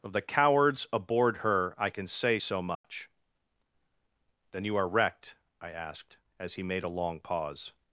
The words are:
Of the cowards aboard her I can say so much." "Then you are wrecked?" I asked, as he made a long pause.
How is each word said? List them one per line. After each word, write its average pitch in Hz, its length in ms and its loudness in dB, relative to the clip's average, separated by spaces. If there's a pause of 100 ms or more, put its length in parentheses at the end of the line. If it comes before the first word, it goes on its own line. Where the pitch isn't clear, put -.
Of 101 100 -10
the 101 80 0
cowards 143 680 4
aboard 117 460 2
her 95 400 0
I 104 120 -2
can 95 180 -6
say 113 320 0
so 95 240 -2
much." - 480 -8 (1400)
"Then 95 140 -6
you 104 120 0
are 95 120 2
wrecked?" 101 460 0 (260)
I 85 100 -10
asked, 80 460 -12 (220)
as 90 160 -6
he 95 80 -6
made 92 200 -2
a 87 60 -4
long 85 300 -4
pause. 76 540 -6 (200)